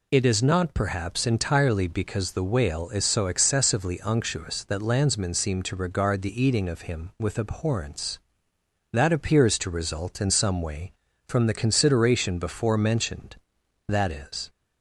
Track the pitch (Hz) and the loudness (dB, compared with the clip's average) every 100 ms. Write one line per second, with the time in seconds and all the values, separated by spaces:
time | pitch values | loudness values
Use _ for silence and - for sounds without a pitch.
0 | _ 139 123 107 131 175 175 - 92 90 | _ 2 4 4 4 2 0 -2 -4 -4
1 | 85 - 123 113 - 143 143 101 92 90 | -6 -4 0 0 2 2 4 2 0 -2
2 | 90 104 92 - 95 123 107 80 85 101 | -4 -4 -4 -4 0 2 0 -2 -4 -2
3 | - - 95 87 - 139 - 107 90 90 | 0 0 0 0 2 2 0 0 -4 -4
4 | 104 113 - - 82 - - 98 107 123 | -2 -2 -2 -8 -8 -12 -6 -4 0 2
5 | 143 110 90 87 107 92 - 95 90 95 | 4 2 2 -2 -2 -2 -4 -6 -4 0
6 | 98 101 98 110 135 117 90 82 - 80 | 2 0 -2 0 2 2 -2 -4 -8 -8
7 | 85 _ 107 - 104 - 160 113 76 73 | -10 _ -4 -2 -6 -4 -4 -4 -6 -10
8 | - - _ _ _ _ _ _ _ 113 | -10 -10 _ _ _ _ _ _ _ 0
9 | 151 160 - 151 117 - 98 85 80 78 | 2 0 4 6 6 2 -4 -4 -4 -6
10 | 90 - 101 - 107 90 82 76 85 _ | -8 -2 0 2 0 -2 -4 -8 -12 _
11 | _ _ - 123 113 107 110 - 151 131 | _ _ -4 0 2 2 0 4 4 4
12 | 117 123 - 90 85 - 113 110 107 113 | 4 4 0 -2 -4 -2 0 2 2 2
13 | - - - - _ _ _ _ - 101 | -2 -8 -14 -20 _ _ _ _ -2 0
14 | 95 73 71 - - _ _ _ | 0 -2 -10 -12 -12 _ _ _